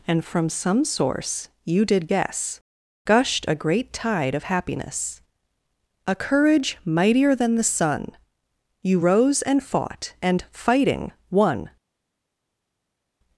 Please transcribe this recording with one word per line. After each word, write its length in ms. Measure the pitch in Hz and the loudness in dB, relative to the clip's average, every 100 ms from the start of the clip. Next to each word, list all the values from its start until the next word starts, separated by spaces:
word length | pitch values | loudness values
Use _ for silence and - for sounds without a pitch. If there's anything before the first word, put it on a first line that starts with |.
| - | 0
And 160 | 165 | -2
from 240 | - 180 160 | 0 -2 -2
some 360 | - 180 220 | -2 0 0
source 640 | 302 - 135 - - - - _ | 0 0 -2 -2 -6 -10 -10 _
you 220 | - 175 | -2 0
did 220 | 214 196 | 2 0
guess 560 | 160 196 - - - - _ _ _ _ | 0 -2 -2 -6 -10 -10 _ _ _ _
Gushed 400 | - 226 262 - - | 2 2 2 -4 -2
a 80 | |
great 360 | 151 156 196 254 | -2 0 -2 -2
tide 440 | - 226 196 131 | -6 -4 -2 -2
of 100 | 143 | -2
happiness 760 | - 185 160 135 - - - - _ _ _ _ _ _ _ _ - | -2 -4 -4 -8 -8 -8 -10 -12 _ _ _ _ _ _ _ _ -6
A 80 | |
courage 640 | 190 - 277 302 302 262 - | -4 0 4 4 4 0 -6
mightier 500 | 170 160 202 247 285 | -2 2 4 4 2
than 200 | 262 240 | 2 0
the 80 | 233 | 0
sun 500 | 220 - 160 135 - - _ _ _ _ _ _ | -2 0 0 -2 -8 -14 _ _ _ _ _ _
You 180 | 190 185 | 0 2
rose 460 | 170 202 269 285 | 4 4 4 2
and 200 | - 277 | 0 0
fought 520 | - 156 - - - - | 0 -4 -4 -10 -16 -4
and, 240 | 180 180 - | 0 0 -4
fighting, 640 | - - 262 233 71 73 _ _ | -4 0 2 2 0 -6 _ _
won! 400 | 185 208 110 78 _ _ _ _ _ _ _ _ _ _ _ _ _ _ _ _ | 2 2 0 -8 _ _ _ _ _ _ _ _ _ _ _ _ _ _ _ _